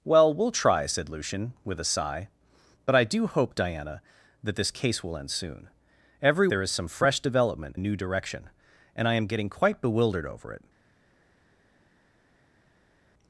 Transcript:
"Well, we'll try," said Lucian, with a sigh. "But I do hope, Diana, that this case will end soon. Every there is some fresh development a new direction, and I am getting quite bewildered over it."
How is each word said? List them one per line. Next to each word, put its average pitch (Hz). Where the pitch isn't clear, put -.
"Well, 156
we'll 214
try," 85
said 76
Lucian, 98
with 90
a 78
sigh. 78
"But 131
I 123
do 208
hope, 147
Diana, 78
that 107
this 101
case -
will 82
end 69
soon. 69
Every 156
there 98
is 95
some 87
fresh -
development 107
a -
new 101
direction, 92
and 113
I 117
am 113
getting 104
quite -
bewildered 110
over 58
it." -